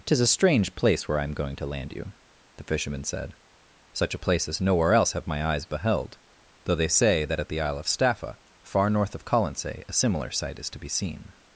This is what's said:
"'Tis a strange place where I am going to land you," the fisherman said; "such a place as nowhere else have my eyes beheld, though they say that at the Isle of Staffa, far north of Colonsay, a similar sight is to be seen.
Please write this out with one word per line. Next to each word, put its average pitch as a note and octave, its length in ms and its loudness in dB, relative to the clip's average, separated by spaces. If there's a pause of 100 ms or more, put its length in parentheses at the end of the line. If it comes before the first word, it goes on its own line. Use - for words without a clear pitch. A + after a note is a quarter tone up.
"'Tis C#3+ 120 2
a B2 60 6
strange B2+ 480 4
place G2 340 2
where D2+ 120 2
I D2 40 0
am D2 120 -4
going C#2 220 -4
to - 100 -6
land C#2 260 -6
you," - 200 -10 (440)
the - 60 -14
fisherman C#2+ 400 -4
said; - 320 -8 (580)
"such - 220 -2
a - 20 -10
place F2 300 2
as F2 120 -6
nowhere F2+ 340 4
else A2 180 4
have D#2 160 -4
my D2+ 180 -2
eyes D#2 220 -2
beheld, D2+ 500 -2 (460)
though F#2 100 0
they D#2+ 140 2
say F#2 360 4
that D#2 160 -2
at D#2 100 -6
the D#2 120 -2
Isle D2 160 -2
of D2+ 100 -10
Staffa, - 500 -2 (260)
far G2+ 260 2
north G#2 240 2
of - 120 -12
Colonsay, - 600 0
a - 60 -10
similar D#2+ 380 0
sight C#2+ 260 -6
is - 140 -10
to - 80 -14
be D2 100 -10
seen. - 440 -6 (220)